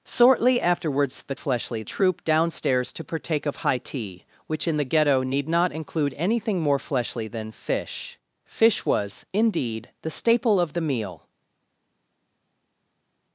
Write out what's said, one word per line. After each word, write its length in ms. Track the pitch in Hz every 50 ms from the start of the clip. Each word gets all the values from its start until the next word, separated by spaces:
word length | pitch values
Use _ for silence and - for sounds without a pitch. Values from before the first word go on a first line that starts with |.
| _
Shortly 560 | - - - 240 254 262 - 226 254 254 -
afterwards 600 | - 175 175 - - 156 135 139 143 135 - - -
the 120 | - 139
fleshly 480 | - - 151 127 117 - - 123 110
trooped 420 | 107 - - - 190 185 180 - _
downstairs 680 | - 156 160 165 170 - - - 143 127 127 123 -
to 100 | - -
partake 420 | 160 - 170 156 - - 165 151 -
of 120 | 151 135
high 220 | - - 151 135 127
tea, 460 | _ - - 135 110 98 90 87 _ _ _ _ _
which 220 | - 156 151 - 175
in 80 | 156
the 80 | 151 143
Ghetto 380 | 127 160 156 151 147 139 131
need 260 | 131 131 135 139 143 156
not 240 | 165 170 175 180
include 420 | - 160 156 - - 165 147 143 -
anything 440 | - 165 196 233 233 - 233 202 175
more 180 | 160 147 143 135
fleshly 480 | - - 147 127 117 - - 120 110
than 240 | 110 107 113 110 110
fish. 680 | 107 - - - 135 104 87 - - - - - - _ _ _ _ _ _
Fish 400 | _ - - 220 226 - - -
was, 400 | 156 127 110 101 101 - - - _
indeed, 580 | - 202 226 226 180 170 131 117 110 113 110 - _ _
the 80 | - 160
staple 500 | - - - 233 233 233 - 240 208 185
of 140 | 175 151 147
the 60 | 170
meal. 460 | 165 151 135 117 107 95 85 78 _ _ _ _ _ _ _ _ _ _ _ _ _ _ _ _ _ _ _ _ _ _ _ _ _ _ _ _ _ _ _ _ _ _ _ _ _ _ _ _ _ _